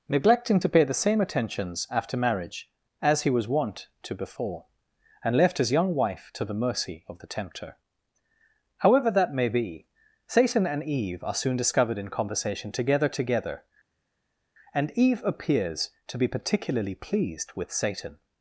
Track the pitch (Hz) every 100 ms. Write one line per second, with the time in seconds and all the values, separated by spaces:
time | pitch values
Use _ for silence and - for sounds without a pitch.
0 | - 143 196 240 - 190 175 165 139 131
1 | 208 220 196 143 110 - 92 87 - 120
2 | - 123 123 104 87 - - _ _ _
3 | 151 151 147 123 107 147 120 95 - _
4 | - 98 98 - 113 90 - _ _ _
5 | _ _ 113 123 180 - 117 143 190 151
6 | 113 92 - - 104 104 123 110 - 80
7 | - 85 - - 92 - - - _ _
8 | _ _ _ _ _ _ _ _ 196 262
9 | 240 196 180 135 120 120 104 80 _ _
10 | _ _ _ - 254 233 185 147 147 143
11 | 98 87 - - 135 123 123 - 117 104
12 | 101 - 104 104 107 98 107 - 123 143
13 | 143 - 123 117 85 71 _ _ _ _
14 | _ _ _ _ _ _ - 143 151 -
15 | 254 233 202 - - 135 90 78 - _
16 | - 120 123 127 - 208 - 127 98 95
17 | - 208 127 80 - - 87 - 110 95
18 | 85 76 _ _